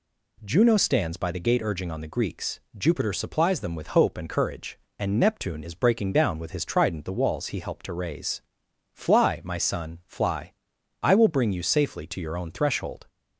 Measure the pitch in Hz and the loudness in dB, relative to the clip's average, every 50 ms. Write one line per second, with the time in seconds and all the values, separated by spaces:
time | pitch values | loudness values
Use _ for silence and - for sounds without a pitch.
0 | _ _ _ _ _ _ _ - 107 98 110 170 233 240 220 208 - - 143 113 | _ _ _ _ _ _ _ -16 -8 0 4 4 6 6 6 4 2 2 2 2
1 | 87 80 85 - - 87 82 90 87 117 123 120 107 107 101 92 92 85 80 78 | 2 0 -2 -2 -4 -4 -2 0 2 2 2 2 2 -2 -2 -2 -2 -4 -4 -4
2 | 80 78 - 123 113 85 - - - - - - _ _ - 101 - 151 165 - | -6 -6 -2 -2 -2 -2 -2 -6 -8 -8 -8 -10 _ _ -12 0 0 0 2 2
3 | 117 107 92 - - - - 156 160 185 190 139 - 87 85 80 78 - - 170 | 0 -2 -2 -4 -8 -4 0 0 2 2 0 -2 -2 -4 -4 -4 -6 2 4 4
4 | 143 95 - 87 82 80 - 147 131 82 - - - - - _ _ _ _ - | 4 4 0 -6 -8 -4 -2 -2 -2 -2 -4 -8 -12 -14 -14 _ _ _ _ -6
5 | 104 98 98 110 165 220 - _ - 95 80 76 76 82 82 _ - 120 117 - | -2 0 2 2 2 2 0 _ -6 -6 -6 -6 -8 -10 -4 _ 2 2 2 2
6 | 104 95 98 151 156 107 82 78 82 80 - 87 - - - 180 165 104 85 76 | -2 0 2 2 2 2 0 -4 -6 -6 -6 -6 -6 0 2 2 2 2 0 -2
7 | 73 - 95 110 135 110 80 73 - - - 95 - 98 87 _ - - 87 87 | -6 -4 -2 0 0 0 0 -2 -6 -6 -6 -6 -6 -6 -8 _ -8 -6 -4 -4
8 | 90 85 73 76 78 - - - _ _ _ _ _ _ _ _ _ _ _ - | -4 -4 -6 -6 -6 -8 -8 -8 _ _ _ _ _ _ _ _ _ _ _ -6
9 | - - 196 240 233 117 82 76 82 90 87 87 - - 101 87 80 80 85 85 | 2 4 4 4 4 2 0 -2 -4 -6 -4 -2 -2 -2 -2 -4 -4 -6 -8 -12
10 | _ _ - - 110 92 82 73 76 - _ _ _ _ _ _ _ _ _ _ | _ _ -4 0 0 0 0 -4 -8 -12 _ _ _ _ _ _ _ _ _ _
11 | - 120 185 220 226 190 - 135 123 107 95 90 87 - - 151 147 - - 85 | 2 4 6 6 6 6 6 2 2 2 2 0 -2 0 2 2 2 0 -2 -10
12 | 80 - - 92 82 78 82 87 90 82 - - 147 143 - - - 76 64 - | -10 -8 -6 -6 -4 -4 -2 -4 -4 -6 -4 -2 -2 0 0 -2 -4 -6 -8 -10
13 | - _ _ _ _ _ _ | -16 _ _ _ _ _ _